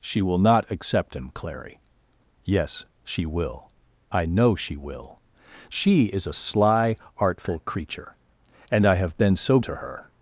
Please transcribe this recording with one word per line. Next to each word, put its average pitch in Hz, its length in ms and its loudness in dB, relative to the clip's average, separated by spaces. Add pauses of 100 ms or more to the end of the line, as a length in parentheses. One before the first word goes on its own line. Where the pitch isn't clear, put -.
"She - 200 -2
will 90 180 0
not 110 320 4
accept - 440 -4
him, 64 180 -12
Clary." - 440 -14 (680)
"Yes, 90 420 -2 (200)
she - 200 -6
will. 78 440 -6 (420)
I 90 140 0
know 101 300 4
she - 200 -8
will. 69 460 -14 (480)
She 185 360 2
is 98 220 -4
a 76 60 -8
sly, 110 640 2 (220)
artful 90 420 -2
creature. - 580 -10 (540)
And 107 140 4
I 95 100 6
have 90 220 -2
been 98 180 4
so 131 280 2
to - 140 -8
her." - 340 -14 (100)